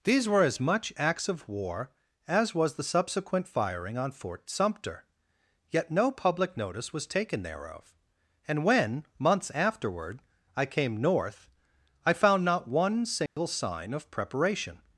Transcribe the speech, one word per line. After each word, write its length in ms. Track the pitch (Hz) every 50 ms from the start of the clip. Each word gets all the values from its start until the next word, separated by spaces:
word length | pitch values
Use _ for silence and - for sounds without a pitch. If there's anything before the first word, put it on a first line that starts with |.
| _
These 240 | 202 247 269 240
were 160 | 214 208 202 180
as 160 | 135 104 -
much 340 | 127 151 190 220 - - -
acts 320 | - 147 156 170 - - -
of 180 | 185 151 -
war 440 | - 101 101 98 90 87 98 127 - _ _ _ _ _ _ _
as 280 | - 165 208 233 214 -
was 200 | 165 160 160 -
the 80 | - 139
subsequent 640 | - - 175 180 - - 196 190 - - 185 185
firing 520 | - - 131 107 95 90 87 87 98 113
on 160 | 123 131 135
Fort 380 | 127 - - 92 87 - _ -
Sumter, 540 | - - 190 214 214 - - 98 80 - _ _ _ _ _ _ _ _ _ _ _ _ _ _
yet 200 | - 160 - -
no 200 | 156 185 233 269
public 460 | 269 - - 185 170 170 185 175 -
notice 360 | 123 107 95 90 - - -
was 140 | - 156 -
taken 360 | - - 185 220 214 - 113
thereof; 540 | 90 80 78 71 73 80 80 80 _ - _ _ _ _ _ _ _ _ _ _ _
and 180 | - 151 151 156
when, 400 | 160 165 156 123 107 117 151 - _ _ _
months 320 | 131 165 196 190 - -
afterward, 720 | - 143 180 220 226 - - 107 90 85 80 82 95 - _ _ _ _ _ _ _
I 120 | 131 139
came 340 | 131 - 151 143 123 110 107
North, 500 | 123 170 185 139 87 101 - - - _ _ _ _ _ _ _ _ _ _ _ _
I 60 | 165
found 320 | 170 - 220 202 196 190 180
not 240 | 180 175 175 - 113
one 360 | 123 156 180 196 214 233 233
single 420 | 226 - - 160 - _ 151 170 165
sign 440 | - - - 98 87 80 85 101
of 160 | 131 156 - _
preparation. 680 | - - 101 - - 131 160 190 214 - - - - - _ _ _